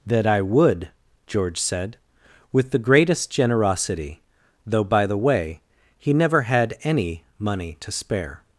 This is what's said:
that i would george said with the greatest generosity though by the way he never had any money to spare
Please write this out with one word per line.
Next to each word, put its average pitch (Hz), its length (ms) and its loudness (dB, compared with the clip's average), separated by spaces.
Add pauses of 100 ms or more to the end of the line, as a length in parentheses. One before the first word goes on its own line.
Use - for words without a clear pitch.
that 110 180 2
i 107 160 4
would 101 480 2 (400)
george 90 300 -2
said 95 380 -6 (540)
with 131 200 0
the 127 120 -2
greatest 151 480 2
generosity 101 920 -2 (440)
though 107 180 0
by 104 220 2
the 101 120 -2
way 95 420 -2 (400)
he 143 120 -2
never 156 300 2
had 117 400 0
any 92 440 -2 (120)
money 95 400 -6
to - 140 -12
spare 78 500 -8 (160)